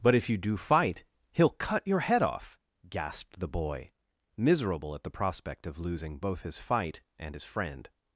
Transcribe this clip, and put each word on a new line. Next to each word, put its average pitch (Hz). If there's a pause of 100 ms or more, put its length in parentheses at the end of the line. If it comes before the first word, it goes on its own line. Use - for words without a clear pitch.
"But 120
if 117
you 113
do 101
fight 147 (280)
he'll 165
cut -
your 190
head 233
off!" - (320)
gasped 80
the 90
Boy, 73 (440)
miserable 101
at -
the -
prospect -
of 78
losing 80
both 92
his -
fight 101 (180)
and 78
his 73
friend. 76 (260)